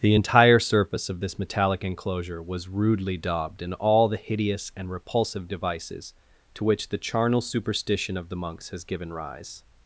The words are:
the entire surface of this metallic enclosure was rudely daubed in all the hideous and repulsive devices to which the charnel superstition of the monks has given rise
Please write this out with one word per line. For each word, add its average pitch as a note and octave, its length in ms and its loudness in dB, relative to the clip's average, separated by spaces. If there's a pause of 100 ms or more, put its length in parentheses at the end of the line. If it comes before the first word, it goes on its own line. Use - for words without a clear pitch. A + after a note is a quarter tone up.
the G#2 140 6
entire A#2 460 8
surface G#2+ 500 0
of F2+ 100 -6
this F#2+ 220 -6
metallic F#2+ 420 0
enclosure F2+ 580 -6
was F2+ 280 -8
rudely G2 480 0
daubed E2+ 440 -4
in F2 120 -6
all G#2+ 340 4
the G#2+ 140 -2
hideous G#2 580 -2
and F#2 140 -8
repulsive F#2 580 -4
devices E2+ 640 -8 (400)
to - 120 -6
which G#2 260 0
the G2+ 80 -4
charnel A#2+ 420 0
superstition G#2 760 -4
of F2 140 -6
the F2+ 80 -8
monks E2 320 -8
has F2 160 -10
given E2+ 260 -8
rise D#2 520 -12 (220)